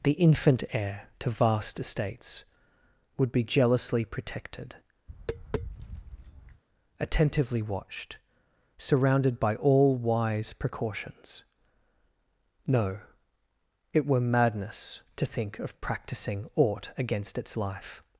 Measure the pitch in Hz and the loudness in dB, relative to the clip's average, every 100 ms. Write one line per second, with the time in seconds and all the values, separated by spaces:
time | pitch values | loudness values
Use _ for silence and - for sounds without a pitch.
0 | 143 147 170 147 - 123 - 117 101 101 | 2 6 6 8 4 4 0 -4 -4 -6
1 | - _ 123 113 117 110 - - 123 - | -14 _ -6 2 2 2 -2 -2 0 0
2 | 101 - - - - _ _ _ _ _ | -2 -6 -4 -4 -6 _ _ _ _ _
3 | _ - 127 123 113 143 120 123 - 120 | _ -2 0 2 2 2 4 4 2 -2
4 | 113 - - 107 - - 131 - _ _ | -2 -6 -8 -10 -12 -14 -14 -18 _ _
5 | - - - - - - - - - - | -20 -12 -10 -10 -6 -6 -6 -12 -12 -14
6 | - - - - - - _ _ _ _ | -14 -18 -18 -20 -20 -20 _ _ _ _
7 | - - 151 - 131 120 107 95 - - | -2 2 2 2 0 -2 -2 -6 -8 -16
8 | - - _ _ _ _ _ - - 135 | -16 -20 _ _ _ _ _ -10 0 4
9 | 131 135 131 120 110 110 143 135 139 131 | 4 4 2 2 0 2 4 6 6 4
10 | 117 113 113 107 110 - 127 - 113 98 | 2 2 2 0 -4 -4 -6 -4 -6 -6
11 | - - - - _ _ _ _ _ _ | -12 -14 -16 -16 _ _ _ _ _ _
12 | _ _ _ _ _ _ - 123 98 98 | _ _ _ _ _ _ 0 0 0 -4
13 | - _ _ _ _ _ _ _ _ 156 | -14 _ _ _ _ _ _ _ _ 0
14 | 143 127 123 120 117 107 98 - - - | 2 0 2 2 2 0 -8 -6 -8 -8
15 | _ - 143 - 104 - 196 - - 113 | _ -6 -4 -4 -6 -8 -10 -10 -8 -8
16 | - 120 - 98 110 - 120 90 - - | -4 -2 -2 -4 -4 2 2 2 -8 -6
17 | 120 107 101 - - 113 98 95 - - | -2 -2 -2 -6 -4 -2 -4 -6 -12 -16
18 | _ | _